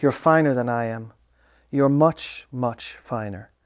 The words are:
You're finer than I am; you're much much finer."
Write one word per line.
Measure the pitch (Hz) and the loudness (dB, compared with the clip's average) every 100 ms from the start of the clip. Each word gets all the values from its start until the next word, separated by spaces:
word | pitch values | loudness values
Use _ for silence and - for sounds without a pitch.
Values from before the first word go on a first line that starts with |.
You're | 143 | 0
finer | - 165 160 151 | 2 4 4 4
than | 123 120 | 0 -2
I | 117 | -2
am; | 117 113 113 _ _ _ _ _ _ | -4 -8 -12 _ _ _ _ _ _
you're | 139 139 | 0 2
much | 143 160 160 - - - | 4 4 2 -10 -10 -12
much | 127 123 113 - | -6 -6 -6 -14
finer." | - - 117 107 92 113 _ | -14 -8 -6 -6 -10 -16 _